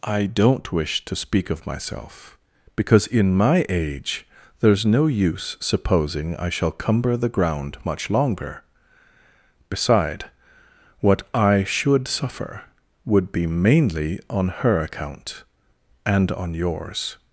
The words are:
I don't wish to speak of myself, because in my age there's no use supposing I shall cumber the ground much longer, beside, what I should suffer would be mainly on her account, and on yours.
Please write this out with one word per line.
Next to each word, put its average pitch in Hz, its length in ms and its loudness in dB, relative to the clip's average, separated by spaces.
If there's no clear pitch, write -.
I 104 220 0
don't 110 460 2
wish 80 340 -2
to - 100 -8
speak - 340 -2
of 80 160 -6
myself, - 720 -12
because 107 320 4
in 98 280 2
my 131 340 2
age 76 580 -4
there's 104 260 4
no 120 220 4
use 98 520 0
supposing 80 760 -2
I 87 120 -4
shall 85 220 -2
cumber 120 440 0
the 120 140 -2
ground 76 560 -2
much 78 240 -6
longer, 104 540 -2
beside, 87 560 0
what 98 220 2
I 101 280 4
should 135 440 0
suffer - 560 -8
would 98 260 2
be 85 160 0
mainly 87 720 2
on 95 200 0
her 98 320 0
account, - 640 -10
and 98 260 2
on 85 240 -6
yours. 85 640 -6